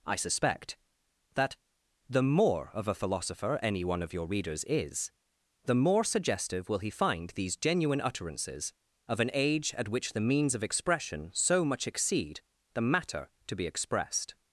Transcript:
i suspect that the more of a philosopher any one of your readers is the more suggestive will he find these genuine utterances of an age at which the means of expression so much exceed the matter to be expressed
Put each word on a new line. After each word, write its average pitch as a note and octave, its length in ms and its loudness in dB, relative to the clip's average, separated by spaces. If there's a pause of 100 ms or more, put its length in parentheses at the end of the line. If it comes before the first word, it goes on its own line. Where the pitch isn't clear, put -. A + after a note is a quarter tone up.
i G2+ 100 0
suspect - 600 -2 (580)
that C3+ 220 0 (520)
the B2+ 140 4
more C3+ 500 4
of G#2 160 -2
a G2 60 0
philosopher F#2+ 680 -2
any G2+ 220 0
one F2+ 180 0
of E2 100 -6
your E2+ 120 -2
readers E2+ 400 -2
is F2+ 460 -2 (540)
the B2 100 4
more F3+ 280 4
suggestive G#2+ 640 -2
will G#2 120 0
he G#2+ 100 -4
find F#2 400 0
these F#2 260 -4
genuine D3+ 460 2
utterances D#2+ 720 -6 (340)
of A#2 120 0
an A#2 140 4
age D3 440 2
at A2 120 -4
which A#2 240 -2
the A2 80 0
means C3+ 340 4
of G#2 80 -2
expression G2+ 720 -2
so F3 320 2
much C#3 220 -2
exceed C3+ 540 -2 (320)
the A#2+ 80 -2
matter A#2+ 480 0 (180)
to - 80 -6
be F2+ 120 -2
expressed - 680 -4 (180)